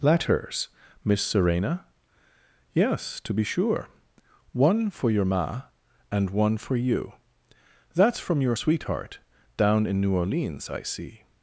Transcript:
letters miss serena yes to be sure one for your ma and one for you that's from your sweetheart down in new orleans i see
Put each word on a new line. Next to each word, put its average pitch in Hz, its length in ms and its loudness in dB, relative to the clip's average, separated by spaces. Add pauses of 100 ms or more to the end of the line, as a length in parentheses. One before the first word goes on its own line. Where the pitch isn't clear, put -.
letters - 640 0 (380)
miss 101 160 2
serena 95 640 0 (880)
yes 202 460 0
to - 160 -4
be 107 80 2
sure - 440 -2 (640)
one 202 380 2
for 123 220 0
your 104 140 2
ma 95 380 -2 (480)
and 101 200 0
one 107 260 2
for - 180 -4
you 120 380 -2 (800)
that's 214 260 2
from 151 220 -2
your 123 160 2
sweetheart - 640 -4 (380)
down 107 300 4
in 95 120 0
new 98 160 2
orleans 90 540 -2
i - 140 -8
see - 420 -12 (180)